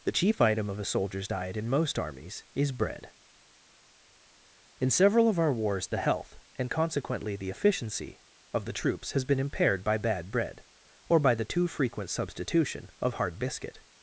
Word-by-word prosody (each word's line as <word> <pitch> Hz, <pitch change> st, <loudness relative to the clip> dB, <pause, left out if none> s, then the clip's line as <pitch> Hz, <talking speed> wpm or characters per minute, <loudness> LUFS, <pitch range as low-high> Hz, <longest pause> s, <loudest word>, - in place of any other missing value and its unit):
The -, -, 0 dB
chief 215 Hz, +5 st, +3 dB
item 110 Hz, -1 st, +4 dB
of 100 Hz, +1 st, -5 dB
a 105 Hz, -, -4 dB
soldier's 95 Hz, 0 st, -1 dB
diet 95 Hz, 0 st, -4 dB
in 110 Hz, +2 st, -3 dB
most 145 Hz, +4 st, +1 dB
armies 70 Hz, -4 st, -7 dB
is 140 Hz, 0 st, +1 dB
bread. 125 Hz, -, -4 dB, 1.7 s
In 130 Hz, 0 st, +2 dB
several 210 Hz, -, +7 dB
of 210 Hz, -6 st, +2 dB
our 160 Hz, -3 st, +4 dB
wars 105 Hz, -6 st, -1 dB
the -, -, -2 dB
health, -, -, -1 dB, 0.2 s
and 125 Hz, -1 st, -3 dB
consequently 145 Hz, -10 st, -1 dB
the 95 Hz, -1 st, -5 dB
efficiency, 120 Hz, -, 0 dB, 0.3 s
of -, -, 0 dB
the -, -, -6 dB
troops -, -, -2 dB
has 135 Hz, -, +1 dB
been 140 Hz, +1 st, +2 dB
impaired 135 Hz, -8 st, +2 dB
by 110 Hz, +2 st, +2 dB
bad 105 Hz, -5 st, -2 dB
bread -, -, -3 dB, 0.5 s
or 165 Hz, -, +7 dB
by 135 Hz, -5 st, +5 dB
the 115 Hz, 0 st, -2 dB
too 175 Hz, +11 st, +1 dB
frequent 120 Hz, -, -3 dB
substitution 155 Hz, -, -1 dB
of 125 Hz, -1 st, 0 dB
hard 90 Hz, -4 st, -2 dB
biscuit. 125 Hz, +2 st, -5 dB
120 Hz, 175 wpm, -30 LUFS, 100-145 Hz, 1.7 s, several